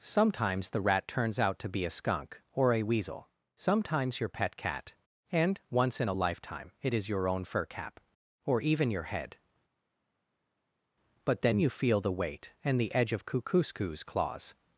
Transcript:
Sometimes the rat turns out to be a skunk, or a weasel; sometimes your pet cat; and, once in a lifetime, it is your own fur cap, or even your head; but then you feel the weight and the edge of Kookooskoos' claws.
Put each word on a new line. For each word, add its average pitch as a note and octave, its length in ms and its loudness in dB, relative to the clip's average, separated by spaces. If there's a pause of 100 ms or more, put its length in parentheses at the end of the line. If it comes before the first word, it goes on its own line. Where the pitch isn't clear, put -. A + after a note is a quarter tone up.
Sometimes A2 680 2
the G#2 100 0
rat F#2+ 260 4
turns A2+ 300 -2
out G2+ 220 2
to G#2+ 100 -6
be F#2 160 -2
a E2+ 60 -2
skunk, - 500 -4 (120)
or C3 200 4
a A2+ 80 2
weasel; G#2+ 480 -2 (260)
sometimes D#3+ 640 -2
your G#2+ 100 -2
pet - 280 -2
cat; - 380 -6 (360)
and, F3+ 380 0
once B2 320 2
in A#2 80 2
a G2 60 0
lifetime, F2 580 -2 (120)
it B2+ 120 0
is G#2+ 160 -2
your F#2+ 180 0
own F#2 160 0
fur F2+ 220 -2
cap, - 340 -12 (460)
or A#2+ 160 0
even D3+ 300 0
your F2+ 120 -2
head; - 340 -8 (1900)
but B2+ 160 2
then A#2 160 4
you D#3 100 4
feel A2+ 320 2
the G2 100 0
weight F2 420 -4 (120)
and C3 160 2
the A2 140 -2
edge B2 180 2
of G#2+ 140 -6
Kookooskoos' G#2+ 760 -2
claws. - 520 -4 (220)